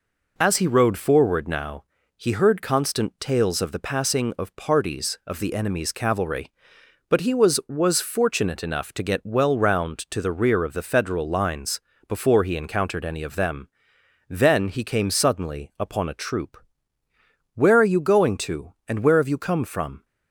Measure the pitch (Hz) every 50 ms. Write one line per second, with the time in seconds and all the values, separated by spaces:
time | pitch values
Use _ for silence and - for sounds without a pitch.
0 | _ _ _ _ _ _ _ _ 165 196 202 - 190 147 120 127 123 117 101 -
1 | - - 143 151 139 101 90 80 71 82 82 73 73 73 73 71 _ _ _ _
2 | _ _ _ _ - 120 110 101 175 214 220 180 - - 135 135 143 - - -
3 | 110 - _ _ - - 135 123 113 95 85 - 95 78 73 87 - - 139 135
4 | 135 - - 135 123 117 - - 92 - _ - - - 151 151 104 87 71 65
5 | - - - _ _ - 92 - 107 104 - 104 107 104 92 82 80 - - -
6 | 120 113 110 98 92 78 76 67 69 - _ _ _ _ _ - _ _ _ _
7 | _ _ 175 175 170 247 254 247 226 180 147 - - - 139 147 170 180 165 -
8 | - - - 233 240 233 - - 107 92 80 - - 85 78 73 71 - _ -
9 | 95 92 98 95 _ 107 107 127 139 143 143 117 107 104 98 90 85 82 78 -
10 | - _ - 110 87 95 85 87 113 127 117 92 85 76 73 90 - - - 127
11 | 110 92 92 85 78 78 85 92 101 90 78 71 69 - - - _ _ _ _
12 | _ _ 107 - - 135 120 110 92 92 87 78 78 80 - 104 95 90 - 87
13 | 80 82 80 78 78 73 73 98 95 85 76 69 67 _ _ _ _ _ _ _
14 | _ _ _ _ _ _ 92 90 120 156 156 110 98 98 - 127 113 - - 113
15 | 104 98 - - - 139 110 95 90 80 73 73 71 _ _ - 104 - - 107
16 | 92 78 73 - - - 135 104 76 - - - _ _ _ _ _ _ _ _
17 | _ _ _ _ _ _ _ _ _ _ _ 113 123 185 226 233 226 202 180 180
18 | 151 185 202 208 185 127 98 - - - 82 73 71 85 _ _ _ - 117 107
19 | 107 147 160 160 143 131 143 139 - - 180 160 123 - - 95 80 71 69 73
20 | _ _ _ _ _ _